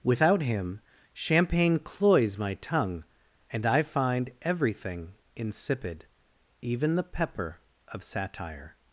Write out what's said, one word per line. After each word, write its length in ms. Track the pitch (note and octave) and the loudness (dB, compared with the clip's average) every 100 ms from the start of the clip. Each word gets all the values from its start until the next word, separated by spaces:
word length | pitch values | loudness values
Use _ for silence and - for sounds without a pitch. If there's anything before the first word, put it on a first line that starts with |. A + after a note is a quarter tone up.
Without 380 | B2 B2 D#3+ G3 | 2 4 4 4
him 400 | C3+ G#2+ F2+ G2+ _ _ _ | 2 -2 -2 -8 _ _ _
champagne 640 | - - D#3+ F3 E3+ E3+ E3 | -8 2 2 4 4 4 2
cloys 600 | - - G3+ F3 A2 F#2+ | -2 2 6 6 4 0
my 180 | G2+ | -4
tongue, 480 | F#2+ - D#3+ G2 F2 - _ _ _ _ | -4 -4 -2 -2 -4 -10 _ _ _ _
and 160 | A#2 A2+ | -2 2
I 160 | C3 | 2
find 480 | D3+ C#3+ C3 B2 B2+ - | 2 -2 0 0 -4 -6
everything 720 | E3 F3 C3 G#2 G2 F2 E2+ - _ | -4 0 0 0 -8 -8 -10 -16 _
insipid, 680 | - A2 - - B2+ F#2 D#2+ - _ _ _ _ _ | -8 -6 -6 -4 -4 -4 -10 -16 _ _ _ _ _
even 340 | B2 A#2+ D#3 | -6 -2 0
the 80 | E3+ | 0
pepper 560 | E3+ - E3 - E2+ - _ _ _ | -2 -4 -4 -4 -8 -8 _ _ _
of 160 | G2+ | -12
satire." 760 | - G#2+ F#2+ - E2+ D2+ D2 _ _ | -6 -6 -6 -8 -10 -10 -16 _ _